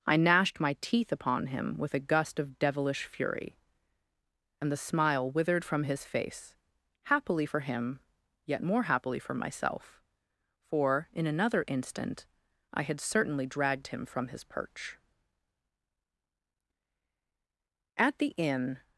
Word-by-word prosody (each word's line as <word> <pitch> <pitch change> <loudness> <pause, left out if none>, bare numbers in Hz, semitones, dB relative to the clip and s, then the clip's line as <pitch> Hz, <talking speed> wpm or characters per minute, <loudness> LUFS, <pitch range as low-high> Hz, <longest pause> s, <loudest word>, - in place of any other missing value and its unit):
I 155 - +6
gnashed 175 +3 +7
my 145 -2 +2
teeth 235 -2 +1
upon 125 -1 0
him 130 - -4
with 150 - -4
a 140 - +2
gust 155 +3 +2
of 140 -4 -4
devilish 140 -1 +1
fury; - - -5 1.0
and 150 0 -1
the 145 - -1
smile 150 -5 +2
withered 165 +4 +2
from 150 -1 0
his 140 -1 -3
face, - - -5 0.5
happily 195 - +2
for 150 0 -1
him, 125 -2 -4 0.5
yet - - -2
more 220 +9 +3
happily 130 - +1
for - - -7
myself, - - -4 0.6
for 140 0 +1
in 165 -1 -1
another 200 +10 +2
instant 130 -2 -5 0.5
I - - 0
had 150 -1 -4
certainly 150 -12 +1
dragged 135 0 0
him - - -7
from 125 0 -5
his - - -12
perch. - - -8 3.0
At 265 +6 +4
the 290 -1 +1
inn 135 -5 0
150 Hz, 135 wpm, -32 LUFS, 135-165 Hz, 3.0 s, gnashed